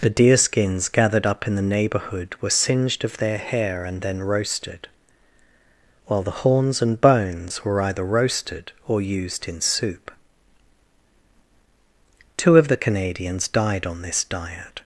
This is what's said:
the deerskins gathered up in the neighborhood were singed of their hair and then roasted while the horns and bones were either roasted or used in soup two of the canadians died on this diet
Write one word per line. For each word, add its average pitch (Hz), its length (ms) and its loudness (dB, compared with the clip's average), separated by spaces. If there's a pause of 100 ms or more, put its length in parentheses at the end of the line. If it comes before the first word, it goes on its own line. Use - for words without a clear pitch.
the 117 80 2
deerskins 107 800 4
gathered 107 380 2
up 101 180 -2
in 104 80 0
the 98 180 0
neighborhood 101 720 -2
were 101 80 -4
singed 131 540 0
of - 140 -6
their 107 200 -2
hair 101 480 -2
and 92 160 -6
then 95 220 -4
roasted 101 640 -4 (1200)
while 101 160 0
the 95 160 -6
horns 135 420 2
and 117 180 0
bones 92 640 2
were 101 160 0
either 98 240 -2
roasted 104 680 -2 (160)
or 110 120 0
used 95 480 -4
in 82 140 -10
soup - 480 -4 (2250)
two 170 220 6
of 151 100 6
the 139 100 0
canadians 92 720 -4
died 107 380 -2
on 85 160 -8
this 87 220 -4
diet 85 600 -10